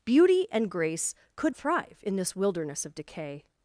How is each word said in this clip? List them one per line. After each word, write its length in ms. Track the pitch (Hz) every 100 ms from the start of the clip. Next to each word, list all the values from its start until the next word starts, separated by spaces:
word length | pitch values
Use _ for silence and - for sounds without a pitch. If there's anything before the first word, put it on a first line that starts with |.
Beauty 440 | - 269 370 370 370
and 180 | 226 220
grace 440 | 180 160 160 - - _
could 200 | - 302
thrive 440 | 254 285 349 - -
in 140 | 208 190
this 180 | 180
wilderness 500 | 185 196 170 151 147
of 100 | 156
decay. 500 | 156 - - 151 143 _ _